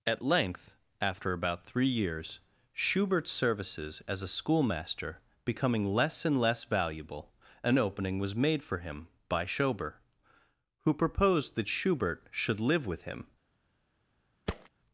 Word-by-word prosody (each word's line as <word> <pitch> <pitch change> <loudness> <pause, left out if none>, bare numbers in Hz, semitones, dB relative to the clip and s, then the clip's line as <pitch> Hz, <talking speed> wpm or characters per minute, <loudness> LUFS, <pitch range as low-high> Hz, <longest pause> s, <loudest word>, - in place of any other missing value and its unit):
At - - +1
length, 90 -1 +1 0.3
after 95 -1 -1
about 85 -1 -2
three 125 +1 +1
years, 90 -11 -2 0.3
Schubert's 190 -4 +2
services 100 -10 -1
as 100 -1 -2
a - - -4
schoolmaster 115 - 0 0.2
becoming 115 -5 +1
less 150 +9 +2
and 145 -6 +3
less 115 0 +3
valuable, 80 -7 -3 0.3
an 120 +3 +5
opening 95 -4 0
was 100 +1 -3
made 145 +4 +2
for 95 -11 -4
him 80 -1 -11 0.2
by 85 - +1
Schober, 130 +6 -1 0.8
who 155 - +5
proposed 165 0 +3
that 115 -3 -2
Schubert 180 - 0
should 110 -3 0
live 140 - +2
with 85 -3 -5
him. - - -10
110 Hz, 130 wpm, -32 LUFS, 90-140 Hz, 0.8 s, an